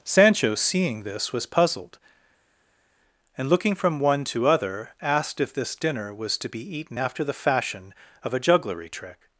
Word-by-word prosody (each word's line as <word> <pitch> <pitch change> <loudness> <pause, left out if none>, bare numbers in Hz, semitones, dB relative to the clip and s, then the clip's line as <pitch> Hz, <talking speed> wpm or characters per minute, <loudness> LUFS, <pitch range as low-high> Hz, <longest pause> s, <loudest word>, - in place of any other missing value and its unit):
Sancho 200 - +6
seeing 125 - +1
this 105 -1 -4
was 120 - -3
puzzled, 170 - 0 1.4
and 130 +1 -4
looking 190 +3 +3
from 175 -6 0
one 140 0 +2
to 120 +1 0
other 110 -9 +1
asked 150 0 -1
if 140 - -2
this 135 -4 -4
dinner 110 -11 -4
was 110 0 -2
to - - -7
be 115 - -9
eaten 150 -6 -9
after 130 +4 -2
the 145 -1 -4
fashion 100 -9 -2 0.3
of - - -5
a 130 - 0
jugglery 125 - +2
trick. - - -12
135 Hz, 165 wpm, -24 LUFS, 110-165 Hz, 1.4 s, Sancho